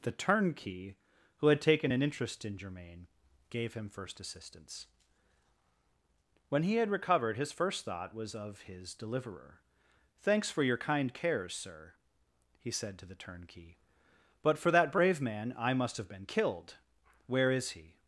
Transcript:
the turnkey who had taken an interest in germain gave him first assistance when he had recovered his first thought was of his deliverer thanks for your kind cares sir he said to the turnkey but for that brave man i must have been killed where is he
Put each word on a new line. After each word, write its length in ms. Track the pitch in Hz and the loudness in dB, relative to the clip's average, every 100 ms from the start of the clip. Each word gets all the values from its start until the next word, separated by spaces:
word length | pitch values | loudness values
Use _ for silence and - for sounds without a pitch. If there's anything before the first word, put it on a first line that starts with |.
the 80 | - | -4
turnkey 840 | - - 214 190 143 101 92 98 - _ _ _ _ | -2 2 4 4 0 -8 -8 -12 -14 _ _ _ _
who 100 | 147 | 6
had 140 | 147 | 6
taken 320 | 156 156 139 | 6 4 4
an 100 | 127 | 2
interest 440 | 147 - 117 - | 2 0 -6 -4
in 120 | 107 98 | -8 -8
germain 500 | 98 92 87 87 87 _ _ _ _ | -10 -12 -14 -16 -20 _ _ _ _
gave 240 | 120 117 | -4 -4
him 160 | 113 107 | -4 -8
first 320 | - 92 - | -10 -12 -12
assistance 680 | 92 - - 85 80 - - _ _ _ _ _ _ _ _ _ _ _ _ _ _ _ _ | -14 -14 -18 -20 -16 -16 -16 _ _ _ _ _ _ _ _ _ _ _ _ _ _ _ _
when 160 | 143 | 0
he 120 | 175 | 2
had 140 | 226 220 | 2 2
recovered 460 | 196 185 170 113 | 0 4 4 4
his 160 | 110 143 | -2 -4
first 320 | - 180 - | -2 -2 -2
thought 320 | - 87 95 | -6 -8 -8
was 180 | 107 110 | -8 -10
of 280 | 110 104 98 | -8 -10 -12
his 320 | - 92 92 | -16 -14 -14
deliverer 680 | - 110 127 123 85 71 - _ _ _ _ _ _ | -10 -4 -4 -6 -14 -16 -20 _ _ _ _ _ _
thanks 280 | - 214 - | 2 2 2
for 140 | - | 0
your 140 | 131 120 | 2 2
kind 360 | - 147 131 | 0 0 0
cares 400 | - 170 135 90 | -2 -2 -2 -4
sir 420 | - 95 78 80 _ _ _ _ _ _ _ | -10 -12 -14 -20 _ _ _ _ _ _ _
he 120 | 117 | -8
said 260 | - 107 92 | -6 -6 -10
to 60 | |
the 100 | 90 | -16
turnkey 640 | 92 - 87 87 87 85 - _ _ _ _ _ _ | -16 -14 -14 -16 -18 -20 -20 _ _ _ _ _ _
but 160 | 151 151 | 2 4
for 140 | 175 | 6
that 200 | 170 156 | 6 6
brave 280 | 151 185 165 | 4 4 4
man 340 | 127 107 113 127 | 0 -2 -6 0
i 160 | 117 | 2
must 240 | 131 123 - | 2 0 -4
have 100 | 101 | -8
been 180 | 95 | -10
killed 500 | 95 - 196 90 82 - _ _ _ _ - | -4 0 0 -2 -12 -20 _ _ _ _ -2
where 240 | 131 131 | 4 4
is 200 | 131 - | 4 -2
he 260 | 87 80 _ | -10 -16 _